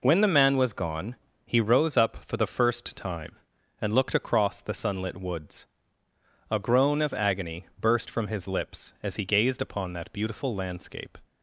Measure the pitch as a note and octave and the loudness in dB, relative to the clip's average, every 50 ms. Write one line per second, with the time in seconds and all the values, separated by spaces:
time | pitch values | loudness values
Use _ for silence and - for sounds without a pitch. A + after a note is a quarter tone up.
0 | - B2+ D#3+ F#3+ G#3+ G3+ E3+ D3 C#3 C#3 C#3 C3+ C3 A#2+ - - F#2 E2 D#2+ D#2+ | 4 4 4 6 4 4 4 4 4 4 4 2 2 0 0 -4 -4 -4 -4 -4
1 | F2 A2+ B2+ _ _ _ _ _ _ - - A#2 G#2+ G#2 A#2+ C3+ D#3+ D#3+ - B2 | -6 -6 -10 _ _ _ _ _ _ 0 2 2 4 6 4 4 4 2 4 4
2 | A2+ A2+ - - - - - G2+ G#2+ - - - B2 A#2+ A#2 - - - - - | 2 2 0 -12 -8 -6 0 0 0 -2 2 0 0 0 0 -2 -10 -10 -12 -8
3 | - F#2 F2 E2 D#2 D#2+ - _ _ _ _ _ _ _ _ _ A2+ G#2 G#2+ B2 | -6 -6 -6 -6 -8 -12 -14 _ _ _ _ _ _ _ _ _ -2 2 2 2
4 | C3 - - D3 - - - A2 G#2 G2 - - - - G2 - - G#2+ G2 F#2+ | 2 2 -2 -2 0 2 2 2 2 2 -2 -4 -8 -8 -8 -2 -2 -2 -2 -2
5 | F#2 F#2 - G2+ F#2 F#2 F2 D#2+ D2+ - - - - _ _ _ _ _ _ _ | -4 -6 -6 -6 -4 -4 -4 -4 -6 -10 -14 -16 -16 _ _ _ _ _ _ _
6 | _ _ _ _ _ _ _ _ _ _ A2+ G#2 F#2+ - A#2+ B2+ C3+ D3 D3 D3+ | _ _ _ _ _ _ _ _ _ _ -4 -2 0 2 4 4 4 4 2 0
7 | D#3 C#3+ - G2 G#2 G2+ F#2+ F#2+ F2+ E2 E2 E2+ - _ _ - - A2+ A#2 A#2 | -2 -2 -2 0 0 0 0 0 -4 -6 -6 -10 -10 _ _ 0 2 2 2 2
8 | - - - A#2+ G#2+ F#2+ G#2+ G2 F2+ G2 F#2+ F2+ E2 _ - - - - _ _ | -2 -4 -4 -4 -2 -2 -4 -4 -4 -2 -2 -2 -2 _ -8 -14 -14 -14 _ _
9 | - G2+ - - G2 F#2 G#2 G#2 A2+ B2+ B2+ - - _ - G2+ F#2+ F2+ F2+ F2 | -6 -4 -2 -2 -2 0 2 2 2 2 0 -2 -6 _ -4 -4 -4 -2 -4 -6
10 | E2 - - G2+ G#2+ A2 G#2+ - - C3 G#2+ F#2+ F#2+ F#2 F2+ F2+ - - - - | -8 -6 -4 -4 -4 -4 -4 -4 -4 -2 -2 -2 -2 -4 -4 -6 -10 -10 -12 -12
11 | F2+ - _ - - _ _ _ | -12 -12 _ -20 -20 _ _ _